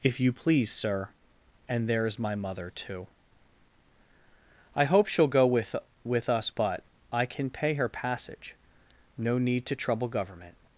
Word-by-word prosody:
"If 130 Hz, -3 st, +2 dB
you 130 Hz, 0 st, +4 dB
please, 130 Hz, -3 st, +3 dB
sir. 100 Hz, -2 st, 0 dB, 0.6 s
And 120 Hz, -2 st, 0 dB
there's 115 Hz, -2 st, 0 dB
my 105 Hz, -3 st, -2 dB
mother, 95 Hz, -3 st, -6 dB
too. 90 Hz, -1 st, -8 dB, 1.7 s
I 145 Hz, -, +5 dB
hope 195 Hz, +7 st, +6 dB
she'll 165 Hz, -5 st, +5 dB
go 135 Hz, -1 st, +6 dB
with 120 Hz, -4 st, +1 dB, 0.3 s
with 120 Hz, 0 st, -1 dB
us. 115 Hz, -3 st, +2 dB
But -, -, -1 dB, 0.3 s
I 120 Hz, +1 st, +2 dB
can 130 Hz, +2 st, -5 dB
pay 150 Hz, +3 st, 0 dB
her 125 Hz, -4 st, 0 dB
passage; 125 Hz, +2 st, -6 dB, 0.6 s
no 120 Hz, +2 st, 0 dB
need 125 Hz, 0 st, +1 dB
to 140 Hz, -, 0 dB
trouble 125 Hz, -2 st, -1 dB
government." 95 Hz, -7 st, -6 dB
120 Hz, 150 wpm, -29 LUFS, 110-130 Hz, 1.7 s, hope